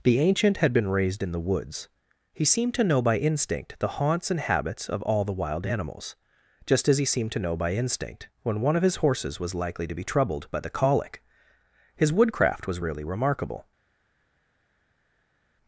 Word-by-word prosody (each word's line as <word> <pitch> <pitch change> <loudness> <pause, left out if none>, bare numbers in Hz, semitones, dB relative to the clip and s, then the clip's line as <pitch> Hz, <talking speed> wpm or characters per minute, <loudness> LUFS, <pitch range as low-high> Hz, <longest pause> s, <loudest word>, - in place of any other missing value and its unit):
The 125 0 +5
ancient 195 +5 +4
had 155 -7 +3
been 120 -5 +3
raised 95 0 0
in 95 -3 -3
the 85 - -4
woods. 95 +2 -4 0.5
He 155 - -2
seemed 235 +8 +4
to 240 - +3
know 150 - +3
by 115 -2 +3
instinct 150 0 -1
the - - -3
haunts 165 +6 0
and 180 - 0
habits - - -2
of - - -4
all 105 -2 +1
the 100 - -3
wild 75 -5 -4
animals, - - -5 0.5
just 135 -1 +3
as 140 -1 +5
he 140 - +1
seemed 115 -4 0
to - - -2
know 85 -3 -2
by 85 +1 -2
instinct 120 +4 -4
when 110 -2 -2
one 150 +6 +2
of 170 - 0
his 185 -1 +3
horses 125 - 0
was 90 +1 -5
likely 85 -1 -5
to 85 - -6
be 90 +3 -8
troubled 135 - -1
by - - -2
the - - -9
colic. - - +1 0.8
His 155 -1 +3
woodcraft 225 - +3
was 90 -2 -4
really 80 -3 -5
remarkable. 125 - -3
120 Hz, 190 wpm, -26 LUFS, 90-150 Hz, 0.8 s, The